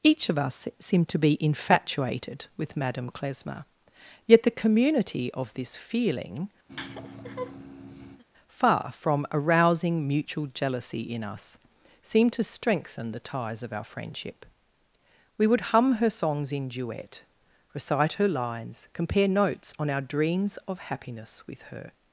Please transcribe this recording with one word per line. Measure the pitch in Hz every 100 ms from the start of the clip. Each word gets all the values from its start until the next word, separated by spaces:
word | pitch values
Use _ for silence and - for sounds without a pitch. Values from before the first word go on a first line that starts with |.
Each | 302 311 -
of | 151
us | 143 - - _
seemed | - 180 160
to | 160
be | 151 151
infatuated | 156 147 - 180 - - 123 123 - - - -
with | 156 -
Madame | 131 127 123
Klesmer. | - 139 131 - 135 - _ _ _ - -
Yet | - 226
the | 233 -
community | 220 214 269 311 185 - 123
of | - 127
this | - 123
feeling, | - - 233 226 120 - 107 196 _ _ - - - - - - 508 494 - - - - - - - _ _ _
far | - 247 160 -
from | - 165 143 143
arousing | 151 151 165 170 170 175 165 139
mutual | 143 - - 147
jealousy | - 139 123 - 110
in | - 117
us, | 104 104 - - _ _ _ _
seemed | - 220 233
to | -
strengthen | 214 - 240 175 - - 117
the | 117
ties | - 135 113 110
of | 117
our | 107
friendship | 107 - 110 - - - - _ _ _ _ _ _ _ _ -
We | 214
would | 233 -
hum | 226 262
her | 220 226
songs | - 160 147 139
in | 143 131
duet, | 120 120 113 - - _ _ _ _ _
recite | 135 - 139 156
her | - 202
lines, | 143 120 117 117 117 -
compare | - 170 202 196
notes | 190 190 - - -
on | 147
our | 139
dreams | 135 147 156 180 202 - -
of | 185 -
happiness | 135 - 113 110 - -
with | 120
her. | - 120 - _ _